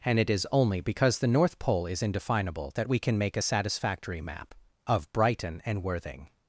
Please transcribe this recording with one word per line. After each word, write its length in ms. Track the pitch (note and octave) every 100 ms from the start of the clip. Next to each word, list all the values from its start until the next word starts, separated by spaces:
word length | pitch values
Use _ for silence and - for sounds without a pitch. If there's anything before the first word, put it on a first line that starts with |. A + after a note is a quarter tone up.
And 160 | B2+ A2+
it 100 | A2
is 180 | G2+ -
only 300 | C#3 A#2+ F#2
because 380 | F2 - C3 -
the 80 | A#2+
North 320 | B2+ F3 -
Pole 260 | - F#2
is 160 | F2 F#2
indefinable 720 | G#2+ F#2+ - A2+ F#2 D#2 C#2+
that 140 | - A#2
we 120 | B2+
can 180 | - G#2+
make 200 | G2+ -
a 60 |
satisfactory 800 | - G#2+ G2+ - A2+ F#2+ - E2
map 340 | D#2 D#2 - - _ _ -
of 240 | A2 D2
Brighton 480 | A2+ A2 A2+ E2+ E2
and 180 | - G#2
Worthing. 460 | F#2 F2 - C2+ D2 _